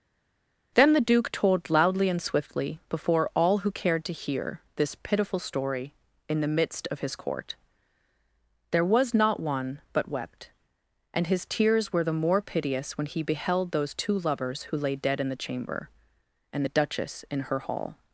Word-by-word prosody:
Then 285 +5 +9
the 305 - +6
Duke 235 -1 +4
told 185 -4 +2
loudly 185 +5 +5
and 175 -1 0
swiftly, 150 -1 -2
before 160 0 +1
all 190 +5 +4
who 205 +1 0
cared 165 -4 0
to - - -3
hear, 150 +2 -5
this 145 -2 -1
pitiful 205 -2 -1
story, 135 -3 -4 0.3
in 155 0 0
the 150 - 0
midst 160 +2 0
of - - -5
his - - -3
Court. - - -6 1.2
There 170 - +4
was 235 +6 +3
not 215 -1 +4
one 135 -2 -3
but - - 0
wept, - - -8 0.6
and 170 0 0
his 185 -1 0
tears 220 -1 +2
were 170 -2 +2
the 165 - 0
more 165 +5 +2
piteous 145 -8 -3
when 150 - -1
he 160 +2 -4
beheld 180 +4 -1
those 150 -4 -1
two 205 -1 0
lovers 140 -5 -2
who 155 - -4
lay 140 -1 -1
dead 135 +1 -1
in 135 -1 -1
the 130 - -4
chamber, 125 0 -6 0.6
and 140 -1 -1
the 135 - +1
Duchess 150 +2 -1
in 140 - -1
her 135 0 -2
hall. - - -6
160 Hz, 175 wpm, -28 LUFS, 145-190 Hz, 1.2 s, Then